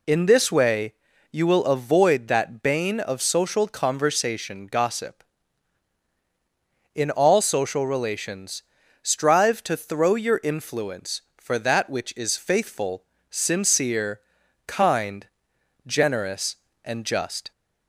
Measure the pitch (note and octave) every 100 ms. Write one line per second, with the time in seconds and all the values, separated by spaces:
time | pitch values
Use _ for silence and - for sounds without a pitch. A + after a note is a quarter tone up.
0 | - D#3 F3+ B3 - D#3 B2 G#2+ A2 _
1 | _ _ _ D3+ E3+ F3+ - C3 A#2+ E3
2 | F#3+ C3+ A#2 A#2 - A2+ C#3 D3+ F3+ A3
3 | - C3 - E3+ F3+ G#3+ G#3 - C3 C3+
4 | D3 - B2 A2 - G2 G2 A#2+ A#2+ -
5 | C2 _ _ _ _ _ _ _ _ _
6 | _ _ _ _ _ _ _ _ _ D3+
7 | D3 C3 D3 G3+ - C#3+ C#3 D3 C3+ C3+
8 | A#2 G#2 - F#2+ F#2+ - _ _ _ _
9 | - - D3+ E3+ G#3+ A3 - D#3+ - D3+
10 | E3 A3+ A3+ A3+ D3 D3+ - A#2 G2+ F2+
11 | - - _ _ - A#2+ A2+ D#3+ - B2+
12 | - - A2 - - F#3+ A3 - G2 F#2
13 | _ _ _ - - F3 G3+ - B2+ A2+
14 | G#2 G#2 _ _ _ _ - - F#3+ B2
15 | G#2 G2+ - _ _ _ _ _ B2+ B2+
16 | D3+ A#2+ F#2+ G2 - - _ _ - A#2
17 | A2 G#2+ F2 - - _ _ _